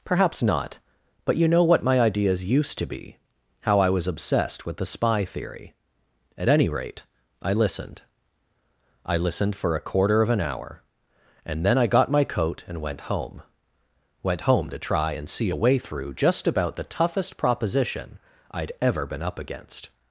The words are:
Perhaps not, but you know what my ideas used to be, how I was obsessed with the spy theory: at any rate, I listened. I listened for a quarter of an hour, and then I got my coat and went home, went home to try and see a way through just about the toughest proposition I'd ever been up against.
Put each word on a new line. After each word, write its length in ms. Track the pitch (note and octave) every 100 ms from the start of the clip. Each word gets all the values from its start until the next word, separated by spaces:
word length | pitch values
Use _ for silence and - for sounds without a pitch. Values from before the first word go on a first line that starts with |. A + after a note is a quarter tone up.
Perhaps 360 | - F3+ F3+ -
not, 380 | A2+ D2+ - - _ _ _ _
but 120 | - D#3+
you 100 | E3
know 160 | E3
what 200 | E3+ E3+
my 160 | B2+ C3
ideas 440 | A#2 G#2 G2 F#2
used 340 | F#2 C3+ D3 -
to 60 |
be, 320 | - - - - _ _ _ _
how 180 | - G#2
I 100 | F#2
was 180 | F#2+ E2+
obsessed 580 | D#2+ - C3 - -
with 120 | - E2
the 80 |
spy 400 | F#2 - A#2 G#2+
theory: 500 | F#2+ - A1+ G#1+ - _ _ _ _ _ _ -
at 100 | G2
any 200 | D#3 F#2+
rate, 340 | C#2+ C2 - _ _ _ _
I 140 | G2
listened. 480 | G#2 G#2 - - - _ _ _ _ _ _ _ _ _ _
I 100 | - E2+
listened 380 | F2 - G#2
for 200 | G2+ F2
a 60 | D#2+
quarter 420 | - F#2+ G2+ G#2+
of 80 | A2
an 100 | A2+
hour, 400 | D#2 B1 - - _ _ _ _ _ _
and 180 | - D#2+
then 140 | F2+ B2+
I 80 |
got 240 | A#2 A#2 B2
my 140 | D3
coat 400 | C#3+ - D#2+ - -
and 140 | E2+
went 200 | D2+ C#2+
home, 420 | - F#2+ - - - _ _ _ _ _ _ _
went 180 | F#2+ F2+
home 300 | - B2 D2
to 80 | C#2+
try 340 | - F2+ D#2
and 160 | D2 D#2
see 220 | - G#2
a 60 |
way 240 | D2+ A2+ C3
through 360 | - D2 C#2
just 340 | C2+ D3 F3+ F3+
about 280 | G#2+ F2
the 80 | -
toughest 560 | - - E3+ - - -
proposition 800 | C3 A#2+ G#2 B2 C3 - - - _ _ _
I'd 220 | F2 D#2+ -
ever 280 | B2+ D#2+ C#2+
been 160 | D2
up 160 | F2 -
against. 500 | C#2 C2 - - - _ _